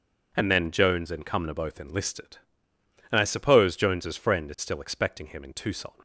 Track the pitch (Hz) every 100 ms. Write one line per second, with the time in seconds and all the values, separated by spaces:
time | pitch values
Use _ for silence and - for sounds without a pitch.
0 | _ _ _ - 101 92 82 - 95 90
1 | 82 80 - 98 80 76 80 - 73 87
2 | - - - - _ _ _ _ _ _
3 | _ 110 107 - - 131 95 - 104 90
4 | 82 - - 92 73 71 - 80 - -
5 | 92 - 78 78 69 - 110 92 - _